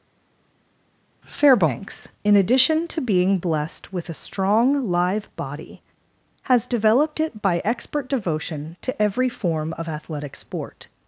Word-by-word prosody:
Fairbanks, 200 Hz, -, +2 dB, 0.2 s
in 205 Hz, 0 st, +5 dB
addition 260 Hz, -, +4 dB
to 325 Hz, -, -4 dB
being 195 Hz, -4 st, +2 dB
blessed 160 Hz, -1 st, -3 dB
with 180 Hz, -2 st, -5 dB
a -, -, -4 dB
strong, 230 Hz, -, +1 dB
live 180 Hz, +3 st, 0 dB
body, -, -, -8 dB, 0.6 s
has 250 Hz, -4 st, +3 dB
developed 245 Hz, +7 st, +2 dB
it 310 Hz, -9 st, -2 dB
by 175 Hz, -4 st, +1 dB
expert 255 Hz, +4 st, -2 dB
devotion 160 Hz, -, -3 dB
to 255 Hz, -5 st, -2 dB
every 210 Hz, +5 st, +2 dB
form 165 Hz, -8 st, -2 dB
of 165 Hz, 0 st, -5 dB
athletic 150 Hz, -2 st, -6 dB
sport. -, -, -8 dB
200 Hz, 125 wpm, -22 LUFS, 170-255 Hz, 0.6 s, in